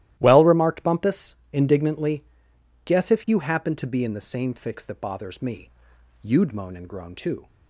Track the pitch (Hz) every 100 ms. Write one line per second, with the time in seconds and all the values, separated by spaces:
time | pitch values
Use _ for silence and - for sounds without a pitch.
0 | _ _ 120 135 160 170 160 - 170 170
1 | 196 185 - - _ 139 139 143 151 151
2 | 151 151 _ _ _ _ _ _ - 180
3 | - 226 - 220 143 160 165 156 131 123
4 | 120 104 - 127 127 117 120 - - 101
5 | 104 95 98 - 127 101 - _ _ _
6 | _ _ 104 135 180 107 92 90 87 98
7 | 87 92 180 107 - _